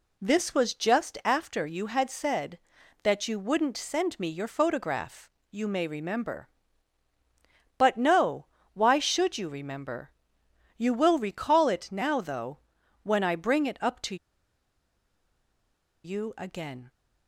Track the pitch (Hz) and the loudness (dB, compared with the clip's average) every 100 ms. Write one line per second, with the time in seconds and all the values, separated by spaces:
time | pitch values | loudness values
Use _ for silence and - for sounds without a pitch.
0 | _ _ 196 330 - 294 247 - 220 254 | _ _ 0 2 2 0 0 0 4 4
1 | - - 208 277 - 214 151 165 208 247 | 2 -6 0 0 -2 -4 -4 -4 -2 -2
2 | 262 - 294 220 143 175 _ _ - _ | -2 -2 -2 -2 -4 -12 _ _ -20 _
3 | 214 202 - 214 196 320 302 214 - 294 | 0 0 -2 -4 0 0 0 -4 -4 -2
4 | 359 - 170 160 214 - 320 302 165 127 | -2 -2 -6 -4 -6 2 2 2 -2 -4
5 | 82 - - _ _ 202 214 196 165 151 | -4 -14 -20 _ _ -6 -4 -2 -2 -4
6 | 165 226 196 80 - _ _ _ _ _ | -6 -4 -4 -8 -12 _ _ _ _ _
7 | _ _ _ _ _ _ _ _ 262 - | _ _ _ _ _ _ _ _ 4 6
8 | 262 359 196 139 - _ _ 180 220 285 | 4 4 4 -2 -14 _ _ 2 4 4
9 | - - 359 294 175 139 143 139 135 123 | 2 0 0 -2 -6 -6 -8 -8 -6 -8
10 | - _ _ _ _ _ _ _ 233 233 | -10 _ _ _ _ _ _ _ 0 4
11 | 320 330 208 - - 311 302 175 - 190 | 4 4 -2 -6 4 4 6 0 -4 -4
12 | 269 285 165 131 120 147 _ _ _ _ | -2 -2 -2 -6 -6 -10 _ _ _ _
13 | 196 208 185 170 190 294 277 - 233 - | -2 0 2 0 0 2 0 -2 -4 -2
14 | - 190 _ _ _ _ _ _ _ _ | -10 -10 _ _ _ _ _ _ _ _
15 | _ _ _ _ _ _ _ _ _ _ | _ _ _ _ _ _ _ _ _ _
16 | 165 196 220 - 185 - 151 127 127 _ | -10 -8 -8 -10 -10 -8 -10 -10 -16 _
17 | _ _ | _ _